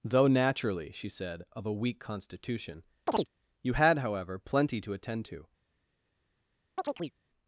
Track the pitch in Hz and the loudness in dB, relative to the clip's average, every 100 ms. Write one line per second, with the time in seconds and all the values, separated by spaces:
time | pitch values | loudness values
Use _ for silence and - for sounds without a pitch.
0 | 113 131 139 131 131 135 117 90 76 - | 2 6 6 6 4 2 -2 -2 -6 -10
1 | 104 - 92 85 - 113 107 104 120 117 | -10 -6 -8 -8 -10 -8 -6 -2 -2 -4
2 | - 104 - 107 - 117 - 80 _ _ | -8 -10 -10 -12 -6 -6 -8 -14 _ _
3 | - - - _ _ _ 123 123 156 156 | 0 0 -2 _ _ _ -2 4 6 6
4 | 123 98 90 92 - 139 147 113 104 98 | 0 -2 -4 -8 0 2 2 0 -4 -8
5 | - 113 110 82 78 _ _ _ _ _ | -6 -6 -6 -12 -16 _ _ _ _ _
6 | _ _ _ _ _ _ _ - 381 - | _ _ _ _ _ _ _ -6 -6 -6
7 | - _ _ _ | -8 _ _ _